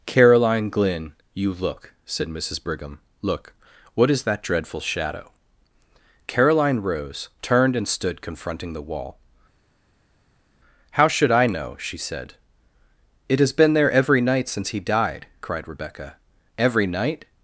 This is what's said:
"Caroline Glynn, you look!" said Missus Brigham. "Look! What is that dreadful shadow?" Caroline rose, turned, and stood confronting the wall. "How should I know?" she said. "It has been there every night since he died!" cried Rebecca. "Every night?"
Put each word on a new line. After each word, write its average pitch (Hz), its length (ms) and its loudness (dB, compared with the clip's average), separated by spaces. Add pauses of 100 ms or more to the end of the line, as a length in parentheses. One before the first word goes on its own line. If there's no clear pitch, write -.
"Caroline 120 640 6
Glynn, 90 440 -2 (200)
you 98 200 -2
look!" 90 400 -6 (120)
said - 220 -6
Missus 80 320 -8
Brigham. 73 420 -10 (200)
"Look! 90 320 -4 (400)
What 120 160 4
is 139 140 0
that 104 200 -4
dreadful 80 360 -4
shadow?" - 520 -6 (960)
Caroline 143 520 2
rose, 76 500 -6 (120)
turned, 127 340 2
and 107 120 -2
stood - 340 -4
confronting 82 520 -8
the 78 80 -8
wall. 73 380 -10 (1700)
"How 151 160 4
should 143 240 2
I 123 160 4
know?" 78 320 -6
she - 180 -12
said. - 380 -10 (920)
"It 131 100 2
has 139 140 4
been 156 200 6
there 151 180 4
every 135 300 4
night 127 280 0
since 98 200 -6
he 107 100 -6
died!" 101 480 -2 (140)
cried 80 260 -8
Rebecca. 76 500 -12 (400)
"Every 113 300 2
night?" 107 380 -4 (200)